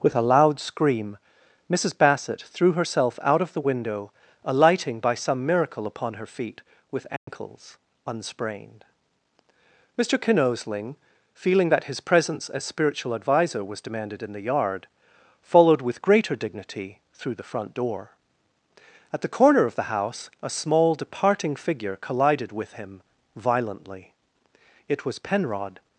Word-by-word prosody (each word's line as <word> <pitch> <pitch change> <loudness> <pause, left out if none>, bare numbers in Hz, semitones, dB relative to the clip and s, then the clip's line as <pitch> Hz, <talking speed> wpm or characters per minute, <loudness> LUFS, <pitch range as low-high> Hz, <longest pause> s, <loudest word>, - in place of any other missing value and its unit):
With 145 - +3
a 120 - +3
loud 140 +4 +6
scream, 110 -9 -1 0.5
Missus 180 +1 0
Bassett 145 -1 +3
threw 180 0 +4
herself 160 -9 0
out 145 +4 +4
of 180 -3 -3
the 160 - -3
window, 115 -7 -3 0.3
alighting 145 -2 +4
by 120 +1 +1
some 130 +1 -3
miracle 160 -9 0
upon 115 +2 -6
her 110 +1 -11
feet - - -10 0.3
with - - -6
ankles - - -13 0.3
unsprained. 110 -2 -9 1.1
Mister 240 +2 +2
Kinosling, 120 - 0 0.4
feeling 185 -2 +3
that 160 - +3
his 135 -3 -7
presence 165 -3 +2
as 135 +1 -7
spiritual 145 -6 -2
adviser 140 +1 +1
was 100 0 -10
demanded 105 -2 -9
in 110 -2 -9
the 105 - -11
yard, 95 -2 -2 0.5
followed 165 -5 +7
with 120 -1 -5
greater 200 -6 +4
dignity 105 -2 -10 0.2
through - - -7
the - - -14
front - - -8
door. 125 -1 -5 1.0
At - - -5
the - - -4
corner 275 +4 +6
of - - -6
the - - -4
house - - -4
a - - -6
small 160 +1 +3
departing 195 -7 0
figure 110 - -5
collided 135 -3 +1
with 110 +3 -8
him 95 -5 -15 0.5
violently. 100 -6 -4 0.8
It - - -3
was - - -5
Penrod 100 - -3
130 Hz, 140 wpm, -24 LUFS, 110-160 Hz, 1.1 s, followed